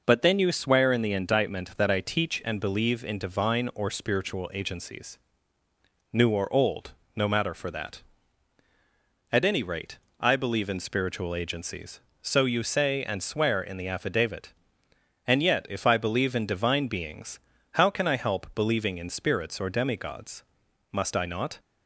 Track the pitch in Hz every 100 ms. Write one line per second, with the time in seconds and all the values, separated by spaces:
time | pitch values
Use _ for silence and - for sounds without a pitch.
0 | - 120 170 196 185 - - 131 131 123
1 | 110 98 90 110 104 95 87 - 101 95
2 | - - 165 - - 107 98 98 117 117
3 | - 101 92 95 107 117 123 - 101 -
4 | - 98 - 95 90 98 95 87 - -
5 | - - _ _ _ _ _ _ _ _
6 | _ 113 120 101 98 135 120 82 - -
7 | _ - 104 104 98 82 90 80 - -
8 | - _ _ _ _ _ _ _ _ _
9 | _ _ _ 120 180 190 90 82 - -
10 | _ _ 120 135 131 113 98 92 - 101
11 | 92 - 87 87 85 85 - - - -
12 | _ _ - 139 131 120 110 143 143 139
13 | - 101 - 147 151 101 90 95 92 92
14 | 101 104 117 85 - _ _ _ _ _
15 | _ _ - 131 170 123 - 98 123 117
16 | 110 117 131 120 104 95 117 139 131 98
17 | 78 78 - - _ _ _ - 190 -
18 | 180 131 117 95 - - 110 113 104 87
19 | 87 - 151 113 80 - 95 104 135 113
20 | 76 62 - - _ _ _ _ _ 98
21 | 95 101 87 87 139 - _ _